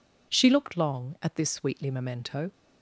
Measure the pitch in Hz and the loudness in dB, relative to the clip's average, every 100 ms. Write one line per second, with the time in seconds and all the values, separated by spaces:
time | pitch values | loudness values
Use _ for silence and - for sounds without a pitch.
0 | _ _ _ - 254 277 - 175 156 131 | _ _ _ 4 6 6 2 -2 0 -2
1 | 127 165 160 - 156 - 139 - 139 131 | -8 -6 -4 -2 -4 -2 -4 -4 -4 -4
2 | 127 120 120 139 170 _ _ _ | -4 -6 -6 -6 -6 _ _ _